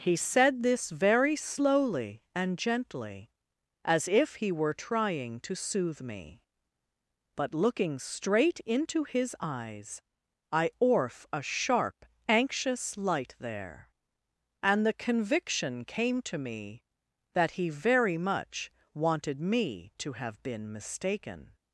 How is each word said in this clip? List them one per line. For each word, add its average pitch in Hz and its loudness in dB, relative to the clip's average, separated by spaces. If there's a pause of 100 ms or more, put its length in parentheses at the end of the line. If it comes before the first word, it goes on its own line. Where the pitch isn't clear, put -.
He 175 4
said 254 4
this 247 2
very 226 4
slowly 262 0 (100)
and 185 -2
gently, 120 -4 (560)
as 165 4
if 233 4
he 208 0
were 156 0
trying 160 -2
to - -6
soothe 175 -2
me, 104 -12 (920)
but 143 -2
looking 165 0
straight 233 2
into 294 0
his 254 -2
eyes 117 -8 (540)
I 160 2
orf 208 2
a 147 -2
sharp - 0 (240)
anxious 254 0
light 180 -2
there, 101 -8 (720)
and 208 4
the 220 2
conviction 202 -2
came 247 -2 (100)
to 170 -4
me 113 -8 (480)
that 170 2
he 175 0
very 202 2
much - -4 (220)
wanted 151 0
me 156 -2
to 143 -8
have 110 -8
been 107 -6
mistaken. 107 -8 (220)